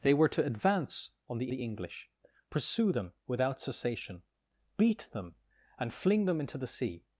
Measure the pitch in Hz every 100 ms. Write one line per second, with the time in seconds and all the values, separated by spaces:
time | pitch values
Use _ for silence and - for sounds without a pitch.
0 | 139 143 156 - 143 110 190 196 127 -
1 | - _ - 117 127 135 117 101 90 -
2 | - _ _ _ _ 147 - - 220 131
3 | 90 _ - 123 131 135 - - 120 117
4 | - 90 _ _ _ _ _ - 226 220
5 | - 110 90 - _ _ _ - 117 -
6 | 185 214 190 160 143 135 127 - 117 85
7 | _